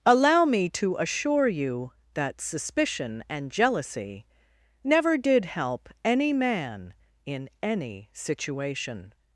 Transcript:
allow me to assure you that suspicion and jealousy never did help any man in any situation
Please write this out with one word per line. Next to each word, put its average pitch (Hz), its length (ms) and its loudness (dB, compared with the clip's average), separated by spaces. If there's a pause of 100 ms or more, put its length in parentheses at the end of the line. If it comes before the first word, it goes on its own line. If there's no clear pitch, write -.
allow 285 420 6
me 214 240 2
to 185 280 -2
assure 285 500 2
you 131 440 -2 (240)
that 143 260 -4
suspicion 139 880 -4
and 143 220 -6
jealousy 131 760 -2 (580)
never 320 320 4
did 262 300 4
help 131 440 -4 (140)
any 277 300 2
man 143 640 -4 (280)
in 135 280 -8 (100)
any 127 500 -4
situation 139 1040 -6 (220)